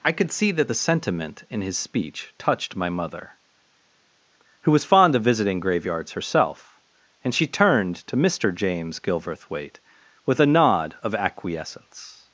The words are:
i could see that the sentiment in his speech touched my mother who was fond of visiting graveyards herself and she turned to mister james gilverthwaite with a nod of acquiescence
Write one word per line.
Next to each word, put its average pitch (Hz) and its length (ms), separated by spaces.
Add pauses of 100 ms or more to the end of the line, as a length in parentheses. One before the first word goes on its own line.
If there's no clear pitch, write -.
i 160 80
could 165 200
see 214 200
that 156 180
the 120 80
sentiment 87 760
in 113 100
his 95 160
speech - 600
touched - 380
my 90 120
mother 85 440 (1300)
who 156 100
was 151 120
fond 185 320
of 110 80
visiting 110 340
graveyards 87 540
herself - 680 (440)
and 123 100
she 160 140
turned 107 480 (100)
to - 100
mister 135 360
james 87 480
gilverthwaite 80 800 (460)
with 131 120
a 151 80
nod 120 560
of 107 100
acquiescence - 1200